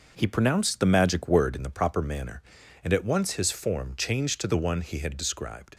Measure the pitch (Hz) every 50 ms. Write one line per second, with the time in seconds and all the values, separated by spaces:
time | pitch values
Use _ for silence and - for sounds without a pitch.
0 | _ - - - 110 98 - - 113 123 151 202 208 - - - - 92 95 92
1 | 92 90 90 85 - - 87 85 69 65 - - 65 67 - - 90 82 - 90
2 | 78 71 73 71 65 60 60 - _ - - - - - - - - 90 95 92
3 | - 107 151 190 196 - - - 95 - - - - - 92 71 65 65 65 -
4 | - - 113 127 143 143 - - - 101 92 85 80 87 85 85 85 - - 73
5 | 78 85 76 67 - - - - 67 57 55 57 - - -